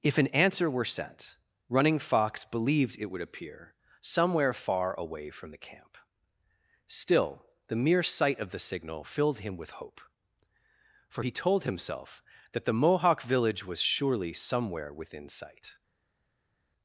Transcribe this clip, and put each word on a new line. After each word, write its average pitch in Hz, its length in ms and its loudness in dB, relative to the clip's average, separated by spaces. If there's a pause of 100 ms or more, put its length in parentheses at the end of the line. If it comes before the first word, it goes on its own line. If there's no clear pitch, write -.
If 151 160 4
an 139 100 6
answer 175 420 2
were 123 160 -2
sent, - 500 -6 (340)
Running 143 300 4
Fox 110 440 2
believed 127 540 0
it 104 140 -6
would 90 100 -6
appear 82 540 -12 (260)
somewhere 170 500 2
far 92 480 0
away 78 300 -6
from 76 240 -14
the 73 60 -16
camp. - 400 -20 (880)
Still, 92 580 2 (220)
the 120 80 -2
mere 160 280 4
sight 143 360 0
of 101 120 -6
the 92 100 -6
signal 80 440 -6
filled 147 340 -2
him 95 180 -8
with 80 140 -12
hope, - 300 -16 (1080)
for - 160 -4
he 120 80 0
told 190 340 0
himself 82 580 -6 (300)
that - 140 -4
the 117 80 2
Mohawk 160 480 4
village 117 420 2
was 90 160 -6
surely 110 540 0
somewhere 87 580 -2
within 73 380 -12
sight. - 460 -12 (1080)